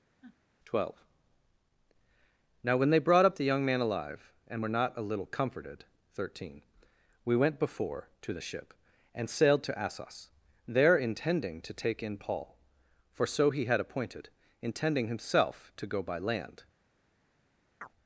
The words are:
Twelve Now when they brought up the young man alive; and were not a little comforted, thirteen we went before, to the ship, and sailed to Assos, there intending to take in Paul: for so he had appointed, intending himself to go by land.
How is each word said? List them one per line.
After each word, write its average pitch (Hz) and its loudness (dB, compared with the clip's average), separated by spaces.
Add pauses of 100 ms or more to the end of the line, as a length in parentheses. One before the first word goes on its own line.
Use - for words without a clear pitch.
(640)
Twelve - -4 (1600)
Now 123 4
when 135 4
they 160 6
brought 175 6
up 190 2
the 147 -4
young 135 2
man 127 2
alive; 85 -4 (160)
and 113 -4
were 110 -2
not 120 0
a 117 -6
little 101 -4
comforted, 80 -6 (300)
thirteen 85 -10 (640)
we 120 4
went 139 2
before, 85 -4 (120)
to - -8
the 82 -8
ship, - -10 (400)
and 117 -6
sailed 143 6
to - -6
Assos, - -10 (360)
there 143 6
intending 113 -2
to - -12
take - -4
in 107 -6
Paul: 85 -6 (540)
for 120 0
so 147 2
he 135 -2
had 113 2
appointed, 98 -8 (320)
intending 120 -2
himself 113 -2
to - -10
go 101 -2
by 87 -6
land. 98 -4 (1400)